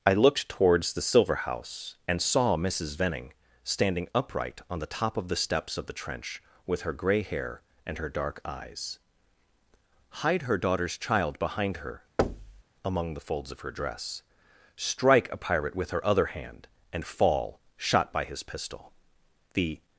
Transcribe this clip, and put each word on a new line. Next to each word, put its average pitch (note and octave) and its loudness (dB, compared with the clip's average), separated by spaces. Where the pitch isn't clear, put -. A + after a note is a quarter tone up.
I G2 6
looked C3 6
towards F2 4
the F2 -4
silver F#2 4
house, - -8
and F2 0
saw A#2+ 2
Missus D#2+ -2
Venning, D2+ -2
standing F#2+ 0
upright B1+ -4
on F2+ -4
the D#2 -6
top - -2
of F#2 -2
the F2 0
steps - -2
of C#2+ -6
the - -12
trench, - -8
with F2 0
her D#2+ -4
gray F#2+ 2
hair C2 -6
and D#2+ -6
her D#2 -4
dark D2 -4
eyes, A#1 -10
hide E3 -2
her A#2+ 0
daughter's F2 0
child F2 0
behind G2 -2
her, - -10
among E2+ 0
the C#2+ -8
folds C#2 -4
of C2 -12
her C2+ -8
dress, - -6
strike - 4
a - -8
pirate D2+ -2
with F2+ -2
her F2 -2
other F#2+ 6
hand, A#1+ -12
and E2 -6
fall, C#2 2
shot - 2
by D2+ -2
his C#2 -8
pistol. - -12
The D#2+ 0